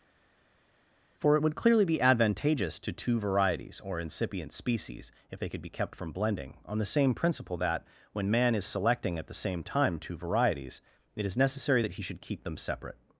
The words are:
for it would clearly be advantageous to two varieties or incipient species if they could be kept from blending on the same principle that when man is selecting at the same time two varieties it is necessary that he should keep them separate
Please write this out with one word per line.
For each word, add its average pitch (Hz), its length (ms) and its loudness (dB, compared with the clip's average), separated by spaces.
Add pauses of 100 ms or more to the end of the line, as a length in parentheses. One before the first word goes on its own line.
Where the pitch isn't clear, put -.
(1160)
for 151 180 4
it 156 80 2
would 156 140 2
clearly 226 300 4
be 165 160 0
advantageous 117 800 4
to 107 100 -4
two 117 300 0
varieties 95 640 0
or 90 160 -4
incipient 85 520 -4
species - 600 -2 (180)
if - 100 -10
they 90 120 -4
could 87 100 -6
be 85 80 -10
kept - 260 -6
from 85 160 -8
blending 92 540 -2
on 107 140 -4
the 104 80 0
same 139 260 4
principle 120 460 -2
that 85 260 0 (300)
when 101 160 0
man 120 240 4
is 101 100 0
selecting 98 540 0
at 78 80 -6
the - 80 -10
same 90 280 -2
time 104 360 0
two 85 180 -8
varieties 85 640 0 (340)
it 104 120 -2
is 95 100 -2
necessary 131 460 2
that 101 140 -2
he 98 80 -6
should - 180 -8
keep - 240 -8
them 80 120 -4
separate - 440 -6 (180)